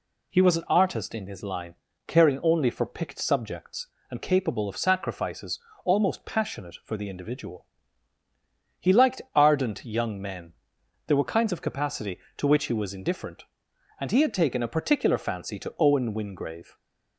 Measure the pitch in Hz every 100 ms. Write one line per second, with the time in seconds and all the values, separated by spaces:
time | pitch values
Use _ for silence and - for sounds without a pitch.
0 | _ _ _ 180 185 165 - 160 185 113
1 | - 110 98 95 101 90 87 - _ _
2 | - 165 160 131 160 165 131 - 151 -
3 | 165 - - 139 113 85 - - - _
4 | _ 120 - 185 180 113 104 - - 185
5 | - - 92 87 92 - _ - - 202
6 | 202 - - 220 214 - 87 - _ 104
7 | 101 92 90 131 92 90 _ _ _ _
8 | _ _ _ _ _ _ _ _ 185 196
9 | 254 - - - 151 143 123 98 120 110
10 | 117 101 98 92 85 _ _ _ _ _
11 | - 143 143 226 226 165 - 139 143 -
12 | 104 90 _ - 143 147 - 113 104 98
13 | 95 - 90 82 - _ _ _ _ _
14 | 131 240 302 190 156 123 117 160 - 285
15 | 196 123 - 90 - 98 - - 147 143
16 | 120 107 104 92 82 82 - _ _ _
17 | _